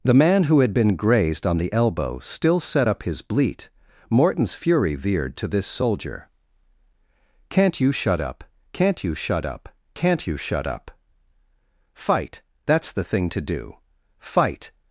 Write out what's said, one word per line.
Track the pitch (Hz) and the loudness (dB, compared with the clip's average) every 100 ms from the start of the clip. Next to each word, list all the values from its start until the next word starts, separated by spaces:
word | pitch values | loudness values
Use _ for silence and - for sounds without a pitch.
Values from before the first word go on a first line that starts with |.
The | - | 6
man | 127 156 196 | 6 6 4
who | 151 151 | 4 4
had | 127 | 4
been | 101 107 | 2 2
grazed | 90 104 117 80 78 | 2 2 2 2 0
on | 95 85 | 0 0
the | 90 | 0
elbow | 113 117 82 67 64 | 0 0 0 -4 -6
still | - - 160 175 | -10 -2 0 0
set | - 151 117 | 0 0 0
up | 101 | 0
his | - 76 | -4 -6
bleat. | - 123 120 - - _ _ _ _ | -4 0 0 -2 -20 _ _ _ _
Morton's | 117 170 - 107 | 2 2 2 -2
fury | - 170 165 90 | -2 0 2 2
veered | 69 98 92 67 - | -2 -2 -2 -2 -6
to | 92 | -4
this | 98 - | -2 -4
soldier. | - 120 101 71 50 - _ _ _ _ _ _ _ _ _ _ _ _ | -2 -2 -2 -6 -12 -16 _ _ _ _ _ _ _ _ _ _ _ _
"Can't | - 190 - | 2 2 2
you | 131 | 0
shut | 139 110 85 | 2 0 0
up? | 67 - - _ _ | -2 -8 -20 _ _
Can't | - 190 185 | -2 0 0
you | 90 | -4
shut | 76 - 87 | -4 -2 -2
up? | 71 60 - _ _ | -4 -10 -16 _ _
Can't | - 180 170 - | -2 0 0 -2
you | 71 | -6
shut | - 76 67 | -4 -4 -4
up? | 58 - _ _ _ _ _ _ _ _ _ _ | -8 -12 _ _ _ _ _ _ _ _ _ _
Fight! | - - 151 73 - _ _ - | -10 -2 -2 -2 -14 _ _ 0
That's | 160 - | 0 0
the | - | -6
thing | 87 101 87 | -2 0 0
to | 101 | -2
do. | 73 78 57 - _ _ _ _ | -4 -6 -6 -18 _ _ _ _
Fight!" | - - 131 - - _ _ | -4 0 0 -4 -18 _ _